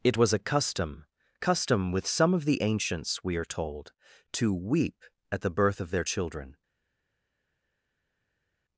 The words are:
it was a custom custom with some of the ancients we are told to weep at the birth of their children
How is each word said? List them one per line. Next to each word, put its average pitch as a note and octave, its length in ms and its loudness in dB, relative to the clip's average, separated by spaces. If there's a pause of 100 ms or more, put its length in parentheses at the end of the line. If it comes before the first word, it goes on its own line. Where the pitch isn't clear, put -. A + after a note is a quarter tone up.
it B2 140 2
was A2+ 180 6
a G#2 60 2
custom E2 680 -2 (340)
custom G2+ 500 2
with F#2 160 0
some E3 260 2
of E3 120 0
the D3 180 2
ancients G#2 640 -2
we F#2 100 0
are E2+ 100 -2
told D2+ 460 -6 (400)
to G#2+ 240 0
weep G#2+ 480 -2 (260)
at G2 120 -4
the F#2+ 100 -2
birth G2+ 300 2
of F2 100 -6
their F2+ 140 0
children D#2 540 -6 (2250)